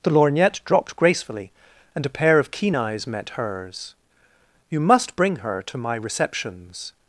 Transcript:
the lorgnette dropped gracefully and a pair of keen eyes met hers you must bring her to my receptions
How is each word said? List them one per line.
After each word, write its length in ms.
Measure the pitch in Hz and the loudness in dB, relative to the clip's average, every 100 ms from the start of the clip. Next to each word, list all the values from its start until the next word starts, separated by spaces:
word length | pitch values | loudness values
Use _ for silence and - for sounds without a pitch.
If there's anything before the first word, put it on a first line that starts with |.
the 60 | 160 | 4
lorgnette 540 | 151 147 147 196 - | 6 6 4 2 0
dropped 300 | - 190 - | 0 0 0
gracefully 560 | - 165 - - 107 98 _ _ _ _ | 2 2 2 -6 -12 -12 _ _ _ _
and 100 | 160 | -8
a 40 | 139 | -6
pair 300 | - 160 156 | 0 4 4
of 120 | 139 | 4
keen 240 | - 190 | -2 -2
eyes 320 | 143 110 107 113 | 0 -2 -6 -6
met 240 | 110 - | -8 -8
hers 640 | - 110 95 92 92 - _ _ _ _ _ _ _ _ | -6 -6 -6 -10 -14 -18 _ _ _ _ _ _ _ _
you 100 | 156 | -2
must 360 | 160 247 - - | 4 4 2 0
bring 200 | 190 160 | 0 0
her 260 | 110 95 - | -4 -6 -6
to 120 | 127 | -8
my 180 | 117 117 | -6 -6
receptions 960 | 107 - 151 - 113 90 87 92 - _ | -6 -4 -4 -4 -10 -12 -18 -16 -16 _